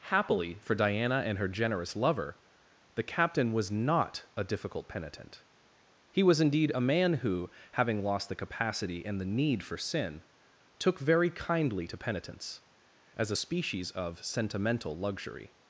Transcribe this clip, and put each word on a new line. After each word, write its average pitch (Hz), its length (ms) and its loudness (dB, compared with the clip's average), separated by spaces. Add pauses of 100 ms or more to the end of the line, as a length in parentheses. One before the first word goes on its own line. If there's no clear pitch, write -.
Happily 101 500 2
for - 180 -4
Diana 110 500 2
and 101 140 0
her 98 100 0
generous 95 480 -2
lover, 110 440 0 (560)
the 113 80 -2
Captain 151 500 2
was 110 160 0
not 117 560 0 (100)
a 107 80 -2
difficult 95 460 -6
penitent. - 540 -12 (680)
He 196 120 4
was 170 180 8
indeed 151 320 4
a 131 80 2
man 165 340 4
who, 90 360 0 (220)
having 113 300 2
lost 101 240 0
the - 80 -6
capacity 98 720 -4
and 101 160 -4
the 92 40 -4
need 113 380 0
for - 140 -8
sin, 87 460 -4 (560)
took 185 180 2
very 165 320 4
kindly 143 580 0
to 82 120 -8
penitence, - 640 -6 (560)
as 107 160 0
a 101 40 0
species 101 580 -2
of 85 320 -6
sentimental 107 720 0
luxury. 85 560 -6 (180)